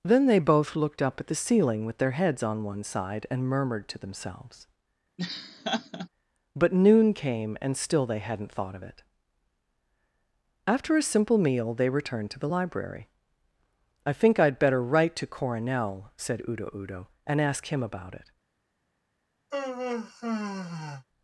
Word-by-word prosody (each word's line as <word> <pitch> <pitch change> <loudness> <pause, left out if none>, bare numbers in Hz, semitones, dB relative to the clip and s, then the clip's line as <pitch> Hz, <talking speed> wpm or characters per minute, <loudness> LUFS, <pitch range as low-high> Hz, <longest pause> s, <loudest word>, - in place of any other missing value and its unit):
Then 245 +9 +6
they 225 -7 +7
both 150 -2 +4
looked 150 -1 -2
up 135 -2 0
at - - -10
the 160 - -3
ceiling 140 - +2
with 115 0 -8
their 130 0 +2
heads 155 -2 0
on 110 -2 -2
one 100 0 -7
side 105 +1 -6
and 130 0 -2
murmured 130 -6 -2
to - - -9
themselves. 95 0 -13 1.9
But 175 +2 +3
noon 210 +3 +8
came 110 - -4
and 135 0 -2
still 150 0 +1
they 115 -3 -3
hadn't 105 -1 -7
thought 95 -1 -7
of 95 0 -14
it. - - -18 1.7
After 270 +9 +2
a 310 - +4
simple 220 -5 +4
meal 125 - +1
they 125 +2 +1
returned 125 -6 -3
to 135 - -11
the 145 - -3
library. 180 +1 -4 1.0
"I 145 - 0
think 225 +5 +5
I'd 145 -6 +5
better 130 -3 +4
write 160 +6 +3
to - - -4
Coronel," 115 -5 -4
said 120 -1 -5
Udo 110 -3 -6
Udo, 95 -1 -11 0.2
"and 145 0 +1
ask 140 -2 0
him 145 -3 -2
about 95 -5 -9
it." - - -18
130 Hz, 145 wpm, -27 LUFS, 110-160 Hz, 1.9 s, noon